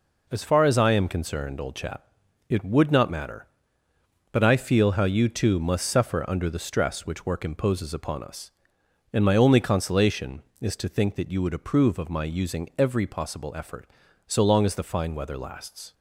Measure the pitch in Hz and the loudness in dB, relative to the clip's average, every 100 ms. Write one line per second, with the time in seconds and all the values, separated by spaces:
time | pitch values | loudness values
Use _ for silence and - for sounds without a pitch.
0 | _ _ _ 117 - 151 156 123 110 110 | _ _ _ -10 2 4 4 4 4 4
1 | 90 90 80 76 69 69 67 - - - | 2 -2 -4 -6 -6 -8 -10 -8 -10 -10
2 | _ _ _ _ _ 110 95 120 151 143 | _ _ _ _ _ -4 2 2 4 4
3 | 110 82 71 110 - _ _ _ _ _ | 2 -4 -8 -12 -18 _ _ _ _ _
4 | _ _ _ 113 107 107 - 120 104 98 | _ _ _ 2 4 2 2 4 4 4
5 | 95 101 117 - 117 92 82 90 - 127 | 2 2 0 2 2 2 0 -2 0 0
6 | 120 85 - 92 85 82 - - 71 - | 0 -4 -2 -2 -2 -4 -4 -2 -2 -4
7 | - 80 - 87 87 76 104 90 80 80 | -10 -8 -6 -6 -6 -2 -2 -2 -6 -8
8 | - 73 50 - - _ _ _ _ _ | -8 -8 -10 -16 -20 _ _ _ _ _
9 | _ 117 101 101 131 127 - 98 - 92 | _ 2 4 6 8 6 4 -2 2 2
10 | 107 - 64 67 _ _ 113 - 92 - | 2 0 -10 -12 _ _ -6 -4 -6 -2
11 | 101 - 87 95 90 80 - 143 131 92 | -2 -2 -4 -2 -2 -4 -2 2 2 0
12 | 87 82 78 85 90 82 85 - 135 123 | -6 -4 -4 -4 -4 -4 -6 -2 0 0
13 | 95 - 78 - 76 80 - 62 - _ | -4 -6 -8 -8 -10 -12 -12 -16 -18 _
14 | _ _ _ - 104 107 101 - - 90 | _ _ _ 2 4 4 4 -2 -6 -4
15 | 82 76 71 69 64 90 - - - _ | -4 -6 -8 -10 -10 -14 -16 -18 -20 _